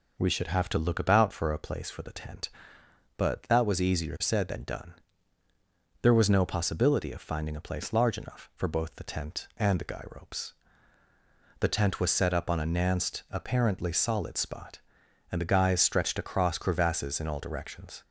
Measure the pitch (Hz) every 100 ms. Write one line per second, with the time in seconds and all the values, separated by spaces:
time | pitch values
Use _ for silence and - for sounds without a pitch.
0 | _ - 95 - - 92 87 82 80 82
1 | 87 107 107 - 80 78 - 87 85 -
2 | - - - 92 - - - - - _
3 | _ - 87 62 - 120 107 90 92 87
4 | 80 78 - 110 92 - - 55 - -
5 | _ _ _ _ _ _ _ _ _ _
6 | 120 113 107 98 92 90 - 82 131 135
7 | 67 - - 78 78 76 - 76 - 110
8 | 120 - - - - _ 87 80 80 -
9 | - - 76 - - - 104 92 - -
10 | - - - - - _ _ _ _ _
11 | _ _ _ _ _ _ 98 - 101 -
12 | 87 - 90 87 - 85 80 87 92 92
13 | - - - 95 - 127 117 92 87 85
14 | - 110 80 - - - - - _ _
15 | _ _ _ 87 85 95 92 92 - 92
16 | - - - 98 90 - - 85 85 80
17 | 69 71 78 73 76 73 71 - 92 -
18 | _